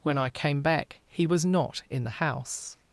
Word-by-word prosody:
When 150 -3 +2
I 130 -1 +2
came 145 +2 0
back 160 +1 +1
he 170 -1 +1
was 175 0 +3
not 175 -4 +1
in 130 -2 -3
the 110 - -4
house. 110 - -3
150 Hz, 205 wpm, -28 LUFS, 135-170 Hz, -, was